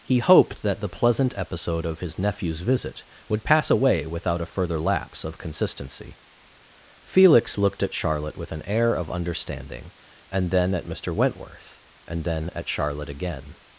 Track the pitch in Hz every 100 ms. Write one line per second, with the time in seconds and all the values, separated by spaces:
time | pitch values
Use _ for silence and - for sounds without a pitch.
0 | - 127 - 180 117 - 104 92 98 -
1 | 120 117 127 - 90 87 - 82 82 80
2 | 85 - 101 - 85 80 92 127 - -
3 | - - - 107 - 156 - 110 131 87
4 | 78 85 90 85 82 - 87 80 85 92
5 | - - 80 80 82 78 104 - 69 -
6 | - - - - - - - - - -
7 | - 185 185 127 - - 101 - 98 -
8 | 82 76 76 - 85 80 - 110 117 80
9 | 80 87 85 82 - 69 69 60 - -
10 | - - - 95 92 90 92 92 - 82
11 | - 82 127 - - - - - - -
12 | - 85 82 80 80 - 80 - 73 73
13 | 71 71 87 71 67 73 -